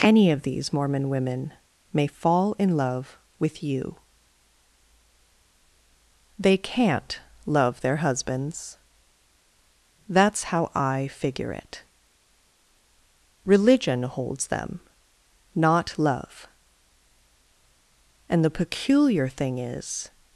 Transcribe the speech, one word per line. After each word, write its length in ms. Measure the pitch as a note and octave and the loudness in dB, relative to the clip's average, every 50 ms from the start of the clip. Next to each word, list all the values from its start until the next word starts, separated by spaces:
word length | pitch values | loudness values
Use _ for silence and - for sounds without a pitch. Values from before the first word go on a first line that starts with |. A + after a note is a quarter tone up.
Any 300 | - G#3+ A3 A3 G3+ F3 | 6 6 6 6 6 4
of 100 | D3+ C#3 | 2 0
these 320 | - C3+ C3 - C#3 - - | -2 -6 -6 -6 -6 -4 -4
Mormon 360 | D3 C#3+ C#3 C#3 C3+ C#3 C3+ | -2 -2 -2 -2 -2 -2 -2
women 440 | C3+ C3+ B2+ C3 B2+ B2+ C3+ D3+ - _ _ _ _ _ _ _ - | -2 -2 -2 -4 -6 -6 -8 -10 -12 _ _ _ _ _ _ _ -2
may 140 | D3+ C#3+ | -2 -2
fall 480 | C#3+ - - - E3 E3+ F3+ F#3+ G#3 G#3 | -2 -4 -2 0 2 2 2 0 -2 -2
in 180 | - G3+ F#3+ E3+ | 0 0 0 2
love 440 | D3 C3+ B2+ B2+ B2+ C3 - - _ _ _ _ | 0 0 -2 -4 -6 -8 -12 -20 _ _ _ _
with 240 | _ - D#3 - - E3 | _ -4 -4 -4 -6 -6
you. 340 | C#3+ C3 C3 - - - _ _ _ _ _ _ _ _ _ _ _ _ _ _ _ _ _ _ _ _ _ _ _ _ _ _ _ _ _ _ _ _ _ _ _ _ _ _ _ _ _ _ _ _ _ _ _ _ - | -4 -4 -4 -6 -8 -12 _ _ _ _ _ _ _ _ _ _ _ _ _ _ _ _ _ _ _ _ _ _ _ _ _ _ _ _ _ _ _ _ _ _ _ _ _ _ _ _ _ _ _ _ _ _ _ _ 0
They 180 | F#3 G3 F#3+ | 2 2 2
CAN'T 640 | F#3+ - - - B3 B3 G3 C#3 - - - - - - - - - - | 2 0 -6 -2 0 2 2 2 -2 -4 -10 -14 -16 -16 -20 -20 -12 -6
love 360 | - D3+ D3 C3 B2 B2 - | 0 2 2 2 2 0 -2
their 160 | - C3 C#3 | -2 -2 -2
husbands. 800 | D3+ E3 D3 B2+ - - - C3 C3 C3+ D3+ - - - - - _ _ _ _ _ _ _ _ _ _ _ _ _ _ _ _ _ _ _ _ _ _ _ _ _ _ - | 0 0 -2 -2 -2 -4 -6 -6 -4 -6 -6 -8 -12 -16 -16 -18 _ _ _ _ _ _ _ _ _ _ _ _ _ _ _ _ _ _ _ _ _ _ _ _ _ _ 2
That's 360 | F3 F#3 G3 G#3 G#3 - - | 4 4 4 4 2 -4 -6
how 260 | - - E3 E3 - - | -2 -2 -2 -2 -2 -2
I 340 | - C#3 C3+ C3+ C3+ C3+ | -2 -2 0 -2 -2 -4
figure 460 | C3+ - - - C#3 B2+ - A2+ A#2 - | -6 -6 -4 -4 -4 -4 -4 -8 -8 -8
it. 300 | - - _ - - - _ _ _ _ _ _ _ _ _ _ _ _ _ _ _ _ _ _ _ _ _ _ _ _ _ _ _ _ _ _ _ _ | -10 -12 _ -20 -20 -20 _ _ _ _ _ _ _ _ _ _ _ _ _ _ _ _ _ _ _ _ _ _ _ _ _ _ _ _ _ _ _ _
Religion 560 | F#3+ G3+ G3+ G3+ A#3 C4 B3+ - D#3+ B2+ B2 B2 | 2 4 6 6 6 4 4 4 -2 -2 -2 -4
holds 440 | B2 - - B2+ - - C#3 - | -6 -6 -6 -6 -6 -6 -8 -6
them, 320 | - - - - - - F3 _ _ _ _ _ _ _ _ _ _ _ _ _ _ _ | -6 -6 -6 -6 -10 -12 -14 _ _ _ _ _ _ _ _ _ _ _ _ _ _ _
not 460 | E3+ D#3+ D#3 E3 E3+ D#3+ - - - | 0 2 4 2 2 0 -4 -4 -2
love. 480 | D3+ D3 B2+ C3+ - - - - - - _ _ _ _ _ _ _ _ _ _ _ _ _ _ _ _ _ _ _ _ _ _ _ _ _ _ _ _ _ _ _ _ _ _ _ | 0 0 0 -2 -8 -16 -18 -20 -20 -20 _ _ _ _ _ _ _ _ _ _ _ _ _ _ _ _ _ _ _ _ _ _ _ _ _ _ _ _ _ _ _ _ _ _ _
And 160 | - - E3+ D#3+ | -2 0 2 2
the 140 | D#3+ D#3 | 2 0
peculiar 680 | - F3 - - - - - C#4 C#4+ D4 C#4 G#3+ D#3+ C3 | -2 -6 -4 -4 -6 2 2 4 4 6 4 4 2 0
thing 320 | B2+ - - D3 C3 B2+ B2+ | -2 -2 -4 -4 -4 -4 -6
is 500 | B2 A#2+ B2+ C#3 - - - - - - _ _ _ _ _ | -6 -8 -8 -10 -10 -10 -10 -10 -10 -14 _ _ _ _ _